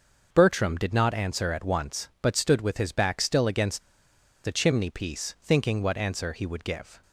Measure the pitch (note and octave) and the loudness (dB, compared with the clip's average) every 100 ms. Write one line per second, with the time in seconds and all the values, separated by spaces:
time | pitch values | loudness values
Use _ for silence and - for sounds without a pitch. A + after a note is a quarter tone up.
0 | _ _ _ - F3+ - F#2 E2 F#2 A2 | _ _ _ 6 6 6 -2 0 0 2
1 | A#2 A2 F#2+ - F2+ D#2+ F#2+ F2 C#2+ - | 2 0 -4 -2 -4 -4 -2 -2 -2 -10
2 | - _ B2+ - - C3 G#2+ - G2 - | -12 _ -2 0 2 2 2 -2 -2 0
3 | G2 - - C#3+ A2+ G2+ G#2 - _ _ | 0 -2 0 0 0 0 -2 -4 _ _
4 | _ _ _ _ - - E3+ C3 F2+ - | _ _ _ _ -6 0 2 2 -2 -6
5 | F2+ C#2+ - - - D#3 A#2+ G#2+ G2 F#2 | -8 -8 -12 -12 0 2 2 -2 -2 -2
6 | G#2 F#2 E2+ D#2+ F#2 E2+ - D#2+ - - | -4 -4 -6 -6 -6 -6 -6 -8 -10 -20
7 | _ | _